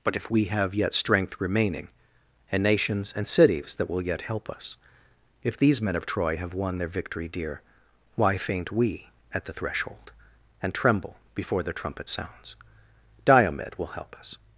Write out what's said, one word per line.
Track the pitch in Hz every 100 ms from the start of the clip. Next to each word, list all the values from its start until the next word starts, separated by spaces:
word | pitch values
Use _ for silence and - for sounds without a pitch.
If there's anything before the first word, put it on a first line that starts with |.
But | -
if | 104 -
we | 113
have | 98 107 98
yet | 101 95
strength | - - 101 92 -
remaining, | 90 104 107 71 - _ _ _ _ _ _
and | 95
nations | 101 107 - 101 98 -
and | 104
cities | - 156 78 - -
that | 78
will | 90
yet | 87 82
help | - 110 -
us; | - - - _ _ _ _ _ _
if | 117 -
these | 139 135
men | 107 85
of | -
Troy | - 82 80
have | 87
won | 90 95 90
their | 85
victory | 92 - 85 82
dear, | 90 78 73 _ _ _ _ _ -
why | 101 98
faint | - 92 87
we | 107 117 80 - _ _
at | 98
the | -
threshold, | - 73 - - - - - - _ _ _
and | 95
tremble | - 127 104 - - _
before | - 98 98
the | 85
trumpet | - 78 73 -
sounds? | - - - - - - - - _ _ -
Diomed | - 131 95 71 - -
will | 82
help | - - -
us. | - - _